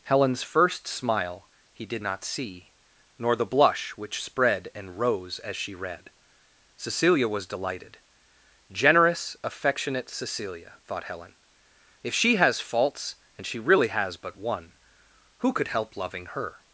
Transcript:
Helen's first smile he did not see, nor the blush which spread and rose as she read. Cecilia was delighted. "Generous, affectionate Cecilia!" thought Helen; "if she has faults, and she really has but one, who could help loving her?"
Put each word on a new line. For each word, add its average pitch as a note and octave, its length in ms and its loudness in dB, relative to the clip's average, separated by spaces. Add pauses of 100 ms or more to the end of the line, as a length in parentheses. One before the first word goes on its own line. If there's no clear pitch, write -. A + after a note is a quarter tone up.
Helen's C3+ 400 4
first - 440 2
smile F#2+ 600 -2 (240)
he - 140 -10
did G#2+ 180 -6
not G2 220 -6
see, F#2+ 480 -10 (460)
nor A#2 180 2
the A2 100 0
blush B2+ 520 4
which - 260 -8
spread G#2 500 0
and F#2+ 240 -12
rose G2+ 420 0
as G2 160 -8
she G2 200 -8
read. F2+ 360 -10 (680)
Cecilia C#3+ 500 2
was G#2 180 -2
delighted. F#2 520 -8 (760)
"Generous, E3 720 4
affectionate C3 680 -2
Cecilia!" F#2+ 680 -8 (100)
thought F2+ 200 -8
Helen; F2 300 -12 (640)
"if A#2+ 120 -6
she A#3 240 2
has D3 240 4
faults, - 540 -2 (220)
and G2+ 80 -12
she A#2 140 -6
really B2+ 300 4
has F#2+ 260 -4
but F2+ 220 -12
one, F#2+ 360 -6 (680)
who B3+ 120 2
could - 160 -2
help A2 300 -4
loving F2+ 300 -6
her?" - 460 -10